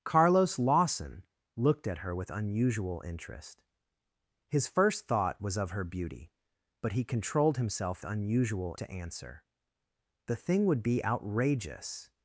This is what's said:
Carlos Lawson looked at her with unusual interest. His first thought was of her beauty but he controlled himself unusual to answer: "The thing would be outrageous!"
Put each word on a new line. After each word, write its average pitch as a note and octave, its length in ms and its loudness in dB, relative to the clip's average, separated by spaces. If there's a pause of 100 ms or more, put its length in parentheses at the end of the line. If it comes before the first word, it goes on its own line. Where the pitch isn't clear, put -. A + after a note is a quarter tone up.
Carlos F3+ 540 6
Lawson B2+ 680 2 (300)
looked C#3 320 2
at F2+ 120 -4
her F#2 160 -4
with F2+ 160 -4
unusual G#2 720 0
interest. - 580 -12 (880)
His C#3+ 180 0
first G3+ 400 2
thought G2+ 340 0
was G2+ 160 -2
of F#2+ 140 -2
her G2 120 -4
beauty E2 480 -6 (500)
but G#2+ 120 -2
he B2 100 0
controlled C#3+ 540 0
himself G#2 480 -2
unusual G#2 720 -2
to - 140 -10
answer: E2 540 -10 (840)
"The A#2+ 80 0
thing G3 300 0
would C#3 160 2
be A#2+ 220 0
outrageous!" G#2+ 1040 -2 (160)